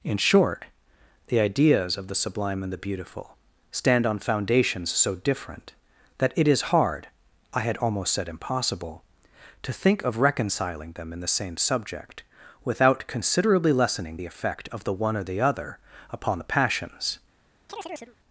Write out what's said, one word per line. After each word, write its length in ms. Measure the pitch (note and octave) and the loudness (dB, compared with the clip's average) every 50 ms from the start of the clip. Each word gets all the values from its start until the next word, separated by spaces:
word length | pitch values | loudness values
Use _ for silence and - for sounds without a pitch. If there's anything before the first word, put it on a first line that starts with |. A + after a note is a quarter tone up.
| _ | _
In 140 | D3+ G#2+ | -2 -2
short, 480 | G2+ - - - G3 D#3+ F#2 F2 - - - _ _ _ _ _ _ - _ _ _ _ | 0 2 6 6 6 6 6 0 -6 -10 -20 _ _ _ _ _ _ -20 _ _ _ _
the 120 | - B2 A2+ | 0 2 2
ideas 560 | G#2+ G2+ G2 C#3 D3 D#3 C3+ G#2 F#2 F2+ - | 2 2 4 4 6 6 6 4 2 -2 -6
of 120 | G2+ F#2+ | -6 -6
the 80 | G2 F#2+ | -6 -4
sublime 480 | - - G#2+ F#2 G#2+ G2+ G2 G2 F#2+ | -4 -4 -4 -2 -2 -2 -2 -2 -2
and 100 | F#2+ F#2 | -4 -4
the 60 | F#2 F2 | -6 -6
beautiful 580 | - G2 G2 F#2 F2 - - - - - - _ _ _ _ _ _ _ | -4 -6 -4 -4 -6 -10 -10 -12 -12 -12 -20 _ _ _ _ _ _ _
stand 360 | - - - C3+ B2 A#2+ A#2 | -10 0 4 4 4 6 4
on 120 | A2+ G#2+ G2+ | 2 0 0
foundations 720 | - - A2 G#2 G#2 F#2+ A#2 C3 B2 - - F2+ F2 - | 0 0 0 0 2 4 4 4 4 2 -2 -4 -6 -4
so 240 | - - - G#2 F#2+ | 0 0 0 0 0
different, 600 | F#2 - C#3 C3+ - - - D#2+ - _ - _ _ _ _ _ _ _ _ _ - | -2 0 -2 -2 0 -4 -14 -14 -14 _ -20 _ _ _ _ _ _ _ _ _ 0
that 140 | C3 B2+ - | 0 0 2
it 120 | - D3+ D3 | 4 4 4
is 240 | C#3 - - - - | 4 4 4 4 4
hard, 340 | E3 B2+ F2+ D2+ C#2+ - - _ _ _ _ _ _ _ _ - | 4 4 2 0 -6 -10 -16 _ _ _ _ _ _ _ _ -6
I 60 | A#2+ | -2
had 160 | A2 A#2 G#2+ - | -2 -2 -2 0
almost 360 | B2 A2+ G#2 G2+ F#2 - - | 0 0 0 0 -2 -2 -2
said 140 | - F2+ E2+ | -2 -4 -6
impossible, 760 | D#2+ D#2+ - - C3 C3 A#2+ - G#2 F2 F2 E2 D#2 - _ _ _ _ _ _ _ - - - - _ | -10 -12 -8 -6 -4 -2 -2 -4 -4 -4 -6 -10 -10 -14 _ _ _ _ _ _ _ -20 -20 -20 -20 _
to 100 | - - | -8 -8
think 300 | A#2+ - - F#3+ G#3 - | -8 2 2 2 2 4
of 160 | - B2+ A2 A2+ | 0 -4 0 2
reconciling 760 | C3 C#3 - - A2+ G2+ - - F#2+ F2+ E2+ D2+ D#2 E2 | 2 2 2 0 -2 -2 -2 -4 -4 -4 -4 -8 -10 -12
them 200 | E2 - E2 E2 | -10 -10 -10 -8
in 80 | E2 F2 | -8 -6
the 80 | F2 E2+ | -4 -4
same 280 | - - G#2+ F2+ E2+ | -4 -4 -4 -6 -4
subject, 680 | - - - C3+ A#2+ G#2+ - F2+ D2+ - - - - - _ _ - - - - _ _ | -4 -2 0 0 -2 -2 -6 -10 -12 -12 -14 -18 -20 -20 _ _ -20 -20 -20 -20 _ _
without 420 | B2+ A2 - C3 C3 C3 - - | -6 2 6 6 6 6 4 -4
considerably 680 | - - A#2 G2 - - F3+ F3+ A3 G3 F#3 D#3+ D#3+ | -6 -6 -4 -2 0 0 2 4 4 4 4 4 4
lessening 460 | C#3 B2+ B2 A2 - - F2+ D#2+ D#2+ | 4 4 4 2 0 -6 -6 -8 -8
the 120 | D#2+ F2+ | -8 -10
effect 420 | D#2+ - - - G#2 - - - - | -10 -8 -4 -4 -4 -4 -4 -12 -12
of 140 | - G#2+ - | -12 -6 -4
the 100 | - G2 | -4 -2
one 240 | F#2+ A2 A2 A2 | 0 -2 -2 -2
or 60 | G#2+ F#2+ | -2 -4
the 180 | F2+ F#2 G2 | -4 -2 0
other 380 | A#2+ C#3+ C#3 - D2 C#2+ - _ _ - - - - - | 0 0 0 -2 -8 -10 -12 _ _ -20 -20 -20 -14 -14
upon 280 | - - - A#2 G2 | -12 -4 -2 -2 -2
the 80 | E2+ - | -2 -4
passions. 760 | - - D3 C3+ A#2 - - - - - - - - - - _ _ _ _ _ _ _ _ _ _ F#4+ A4+ - E4 F4+ - A#3 A#3+ A3 _ _ _ | -2 0 0 2 0 -2 -4 -6 -10 -12 -8 -8 -8 -8 -8 _ _ _ _ _ _ _ _ _ _ -14 -12 -10 -10 -12 -12 -14 -18 _ _ _ _